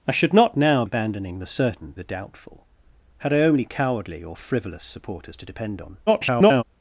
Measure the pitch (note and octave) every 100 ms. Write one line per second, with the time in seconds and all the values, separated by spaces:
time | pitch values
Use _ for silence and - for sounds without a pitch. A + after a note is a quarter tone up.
0 | - - E3 G3 A#3 C#3+ D3+ C#3 G#2+ A#2+
1 | A2 G2+ F#2+ F#2 F#2 - B2+ F#2+ D2+ D2
2 | F#2 F#2 - - - - _ _ _ _
3 | _ _ C#3+ D3 D#3 D3 A#2 - C3+ A#2+
4 | F#2 D#2+ E2+ E2+ - B2+ G2 D#2+ - -
5 | - F2+ - - - - G#2+ G#2 - G2
6 | - A3 - A#2+ D#3+ C3+ - _